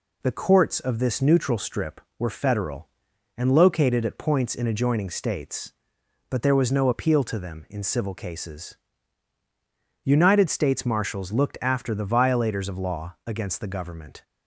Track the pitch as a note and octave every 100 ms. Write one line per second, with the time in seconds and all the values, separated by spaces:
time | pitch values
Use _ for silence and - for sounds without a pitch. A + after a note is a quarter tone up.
0 | _ _ C3+ - - F#3+ E3+ - C3 A2+
1 | B2 - C3+ E3 - A#2 - G#2+ D#2+ -
2 | _ _ A#2 - C#3 A2+ E2 C#2+ - _
3 | _ _ _ - B2+ C#3 F3+ - C3+ A#2+
4 | A2 - - C#3+ B2 - A#2+ G#2+ B2 A#2
5 | G2 - B2 F2+ C2+ - - _ _ _
6 | _ _ _ B2+ C#3 C#3 B2 C3+ C3+ A#2+
7 | D#3+ D3+ C3 A2 F2+ D#2+ - G#2 G2 B2
8 | G2 F#2 F#2 E2 F2 D2+ - - _ _
9 | _ _ _ _ _ _ _ _ _ _
10 | C3+ D3 F3+ G3+ F#3+ - C#3 C3 C3 A2
11 | G2+ G2 F#2 A2 C#3+ - B2+ C3 - G#2
12 | G2 A#2+ C3 B2+ A2+ G2 F#2+ F#2 F#2 E2
13 | E2 - - G#2+ G2+ - G#2 F#2+ E2+ E2
14 | D2+ - _ _